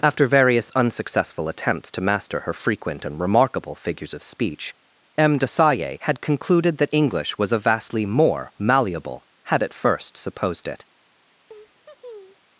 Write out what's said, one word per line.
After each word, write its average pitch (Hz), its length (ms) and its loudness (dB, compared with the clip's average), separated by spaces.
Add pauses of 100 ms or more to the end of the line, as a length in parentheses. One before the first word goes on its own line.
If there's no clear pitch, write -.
After 147 220 4
various 127 500 4
unsuccessful 110 720 0
attempts - 440 -4
to - 100 -6
master 95 400 -2
her 82 120 -6
frequent 82 520 -4
and 73 140 -8
remarkable 92 560 2
figures - 400 -8
of 73 80 -12
speech - 500 -6 (420)
M. 151 220 4
Desaye 127 640 0
had 143 200 -4
concluded 160 580 0
that 143 140 2
English 117 440 0
was 101 140 0
a 113 80 2
vastly 110 460 0
more 101 520 0
malleable 101 680 -2 (200)
had 139 160 0
at - 120 -2
first - 420 -2
supposed - 540 -4
it. - 160 -12 (1700)